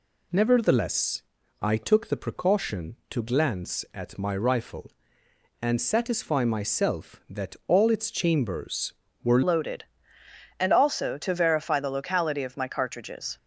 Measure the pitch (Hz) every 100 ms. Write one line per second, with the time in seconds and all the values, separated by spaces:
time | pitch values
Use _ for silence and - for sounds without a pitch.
0 | _ _ _ 175 220 247 214 123 85 -
1 | - - _ _ _ _ 107 110 - 214
2 | - - - - 185 202 - 95 82 -
3 | _ 127 113 127 156 95 87 - - 101
4 | 92 - 101 98 120 127 - 80 - _
5 | _ _ _ _ _ _ 120 120 - 220
6 | 240 233 - 143 120 110 101 - 196 87
7 | - - _ 104 95 - - 180 226 220
8 | - - 170 156 107 82 - - - _
9 | _ _ 120 123 175 165 131 85 - _
10 | _ - - - - _ 190 233 285 -
11 | 135 139 - 175 170 156 - 147 139 135
12 | - 185 165 143 131 - 131 - 127 123
13 | - 90 - -